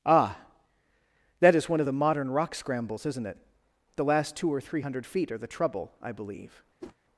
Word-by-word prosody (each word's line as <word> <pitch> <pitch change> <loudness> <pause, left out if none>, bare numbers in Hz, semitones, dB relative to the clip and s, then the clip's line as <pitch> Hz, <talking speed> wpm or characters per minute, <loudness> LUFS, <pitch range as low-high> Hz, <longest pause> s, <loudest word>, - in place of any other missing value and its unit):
"Ah, - - +5 1.0
that 180 +1 +10
is 160 +1 +1
one 165 -2 +2
of 150 - +1
the 140 - -1
modern 145 -1 +1
rock 155 +5 -1
scrambles, 120 -3 -5
isn't 130 -7 -4
it? 95 - -10 0.6
The 150 - -1
last 150 +1 +2
two 165 -4 -1
or 135 - -2
three 155 +1 -5
hundred 130 -4 -6
feet 190 - -3
are 115 - -6
the 115 - -10
trouble, - - -4
I - - -8
believe." 100 -1 -13
140 Hz, 190 wpm, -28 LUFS, 120-155 Hz, 1.0 s, that